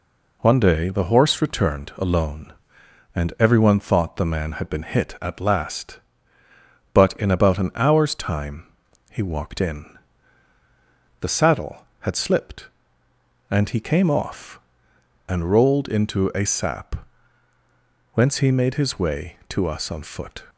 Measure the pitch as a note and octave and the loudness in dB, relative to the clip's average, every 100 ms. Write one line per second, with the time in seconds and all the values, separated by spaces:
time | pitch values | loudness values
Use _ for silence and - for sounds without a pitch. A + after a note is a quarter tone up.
0 | _ _ _ _ - C3 G2+ D#2+ F2+ G2 | _ _ _ _ 2 6 4 4 0 -2
1 | F2 A#2 D3 - D3+ - F2+ C#2+ C#2+ - | 2 4 4 2 -2 0 -2 -2 -12 -6
2 | F#2 F2 D#2 D2 D2 - _ _ - _ | 0 0 0 -6 -16 -20 _ _ -20 _
3 | _ F#2 E2 - A2+ A#2 A2 G2+ - F2+ | _ -4 -4 2 4 6 6 4 2 0
4 | E2 - E2+ D#2+ D#2 D#2+ F2+ D#2 - B2 | 0 -4 -2 -2 -4 -6 -6 -6 -2 -4
5 | - - F2 - F#2+ F#2+ D#2 - - - | -4 -8 -10 -4 -2 -2 -2 -12 -14 -20
6 | _ _ _ _ _ _ _ _ _ - | _ _ _ _ _ _ _ _ _ 4
7 | F#2+ - G2+ F2+ G2 F#2 F#2 - C3 D#3 | 4 2 -2 4 4 2 -4 0 2 2
8 | D3+ - - D#2 D2 D2+ - _ _ _ | 0 -4 -6 -6 -6 -10 -16 _ _ _
9 | _ - G2 D#2 D2 - F2+ D2 - - | _ -6 -4 -4 -6 -4 -4 -4 -14 -20
10 | _ _ _ _ _ _ _ _ _ _ | _ _ _ _ _ _ _ _ _ _
11 | _ _ A#2 - D#3+ D#3 D#2 - _ _ | _ _ -6 2 2 2 -4 -14 _ _
12 | - - - F#3 - - - _ _ _ | -6 -4 0 -2 -2 -20 -20 _ _ _
13 | _ _ _ _ _ G2+ G2+ A#2 - E3+ | _ _ _ _ _ 0 0 -2 0 2
14 | F3+ C#3 - - - - _ _ _ _ | 2 0 -2 -12 -18 -20 _ _ _ _
15 | _ _ - F#2 E2+ G#2+ C3 C#3+ C#3 G#2+ | _ _ -4 -2 2 4 4 2 0 -2
16 | G#2 G2+ F#2+ G2 G2+ - E2 G#1+ - - | 0 0 0 0 -2 -2 -4 -6 -8 -10
17 | - _ _ _ _ _ _ _ _ _ | -10 _ _ _ _ _ _ _ _ _
18 | _ - C3 - C3+ C3 B2+ C3+ C#3 - | _ 0 0 2 0 2 0 -2 -4 -2
19 | E2+ D2 D#2+ - _ - F2 D2+ - D#2+ | -4 -4 -8 -16 _ -2 -2 -4 -8 -10
20 | - - - - - | -10 -12 -12 -14 -20